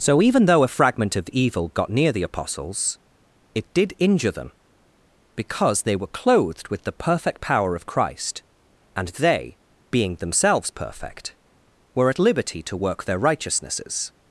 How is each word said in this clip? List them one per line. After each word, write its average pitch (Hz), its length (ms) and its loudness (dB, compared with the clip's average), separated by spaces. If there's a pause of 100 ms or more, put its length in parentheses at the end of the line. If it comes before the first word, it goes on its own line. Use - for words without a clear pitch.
So 147 180 4
even 240 280 6
though 165 160 6
a 127 40 4
fragment 120 480 2
of 92 160 -2
evil 117 360 0
got 90 240 -4
near 143 200 2
the 104 120 -4
apostles, - 760 -6 (560)
it - 180 -6
did 185 280 0
injure 180 320 2
them, 64 200 -10 (840)
because - 480 0
they 104 120 2
were 95 120 -4
clothed 190 640 0
with - 160 -6
the 98 60 -4
perfect - 480 -2
power 101 360 0
of 85 100 -10
Christ, - 560 -4 (540)
and 92 140 -4
they, 131 480 -2 (340)
being 101 240 0
themselves 101 560 0
perfect, - 640 -12 (580)
were 127 160 2
at 131 100 0
liberty 175 440 0
to - 160 -8
work 92 300 -4
their 92 120 -2
righteousnesses. - 960 -4 (180)